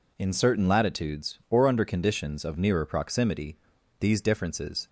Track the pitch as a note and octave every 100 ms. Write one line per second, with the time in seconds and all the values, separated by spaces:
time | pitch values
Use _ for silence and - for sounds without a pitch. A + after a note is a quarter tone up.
0 | _ - F#2+ F#2 B2 G#2 F#2 G#2 G#2+ -
1 | D#2 D2+ - - _ A2+ C3+ A#2+ G2+ F2+
2 | F#2+ - D2 D2 E2 D#2+ G2+ F2 D2+ D#2+
3 | D2+ - A#2 D2+ D2+ - _ _ _ _
4 | G2+ G#2+ G#2+ G#2+ F2 - D2+ - -